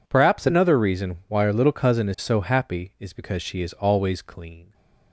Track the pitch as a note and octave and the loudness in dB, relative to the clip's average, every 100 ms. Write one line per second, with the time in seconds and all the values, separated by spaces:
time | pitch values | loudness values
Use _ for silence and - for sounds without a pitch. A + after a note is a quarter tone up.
0 | _ C3 D#3 - - E3+ F3+ C#3 G#2 F2+ | _ 4 4 2 2 2 4 4 2 0
1 | F#2+ E2+ _ G#2 G#2 G#2+ C#3+ - B2+ A#2 | -4 -8 _ 0 2 2 0 2 0 2
2 | G2+ G2 - A2 F#2 A2 - F2+ F2+ _ | -2 -4 -2 -2 0 -2 -2 -8 -10 _
3 | F#2+ - - F#2 - F#2+ E2+ - G2+ G2+ | -14 -14 -8 -8 -6 -6 -6 -2 0 2
4 | F#2+ F#2 - - E2+ E2 F2 _ _ _ | 0 -4 -10 -18 -18 -20 -20 _ _ _
5 | _ | _